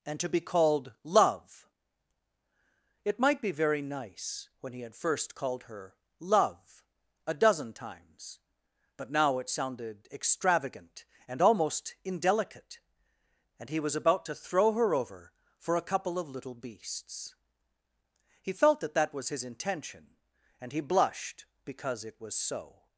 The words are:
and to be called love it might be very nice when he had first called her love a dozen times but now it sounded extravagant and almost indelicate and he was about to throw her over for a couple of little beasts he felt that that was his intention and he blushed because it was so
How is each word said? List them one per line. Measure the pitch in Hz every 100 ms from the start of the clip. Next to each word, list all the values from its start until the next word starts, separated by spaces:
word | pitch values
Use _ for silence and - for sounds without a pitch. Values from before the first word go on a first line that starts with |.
and | - 151
to | 170
be | 170
called | 165 180 156 151 123 _
love | 151 202 170 95 _ - _ _ _ _ _ _ _ _ _ _ _ _ _ _
it | 202 202
might | 262 294
be | 214
very | 147 156 147
nice | 143 139 110 - - - - _
when | 131
he | 123
had | 117 -
first | 170 139 -
called | - 135 127
her | - 107 95 _ _ _
love | 175 208 131 87 _ - _ _ _ _ -
a |
dozen | 147 220 165 117
times | 104 117 87 82 _ - - _ _ _ _ _ -
but | 120
now | 147 151 127
it | 123
sounded | - 131 120 113 104 _
extravagant | 143 - - 185 170 131 104 85 - _ _ -
and | 131
almost | 190 214 156 - - -
indelicate | 190 180 180 220 190 - _ - _ _ _ _ _ _ _ _
and | 120
he | 156
was | 147 143
about | 156 185 -
to | 143
throw | - 180 220
her | 220 226
over | 147 117 92 87 _ _ _
for | -
a | 170
couple | 170 190 190 175
of | 156
little | 131 127
beasts | 120 120 101 - - - - - _ _ _ _ _ _ _ _ _ _ _
he | -
felt | 185 302 302
that | 151
that | 160 151
was | 143 127
his | 143
intention | 123 117 196 175 - 90 76 _ _ _ _ _
and | 123
he | 147
blushed | 135 185 127 - - - - _
because | - 135 139 117
it | 107 _
was | 110 -
so | - 123 78 60 _